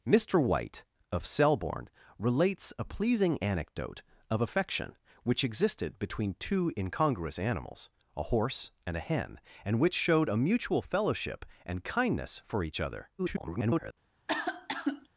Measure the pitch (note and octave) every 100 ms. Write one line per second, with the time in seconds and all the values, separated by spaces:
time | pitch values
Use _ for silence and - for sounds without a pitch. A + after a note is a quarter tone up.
0 | A2+ G#3+ - F3+ A#2+ C#2+ A1 - - _
1 | _ F2 - - D3 C3+ E2 - A#1 _
2 | - - A2 B2 F#3 F#3+ - - G#2+ -
3 | A3+ A#3 F#3 D3+ G2+ F2+ - - C2 -
4 | - - _ A2 A#2 F#3+ F#3+ - - -
5 | _ - A#2 B2 B2+ G#2+ G#3+ - D#2+ -
6 | F#2+ - G#2 F2+ - G3 F3 - F#2 -
7 | D#3 G#2 D#2+ D#2+ G#2 F#2+ A#1+ - - _
8 | _ - D2 A2+ A#2+ - - _ - E2
9 | - D3+ A#1+ A1 - - G2 A2+ E3+ -
10 | - D#3+ D#3 G#2+ C#3+ A#3 - D#3+ - F#3
11 | G3+ A#2 - - - - - F2+ - -
12 | B3 G2+ C2 - - A2 E2 - D2+ G#1+
13 | - - F3+ - - E2+ G#2+ E3 - -
14 | _ _ - D#4 - - - - C#4 -
15 | -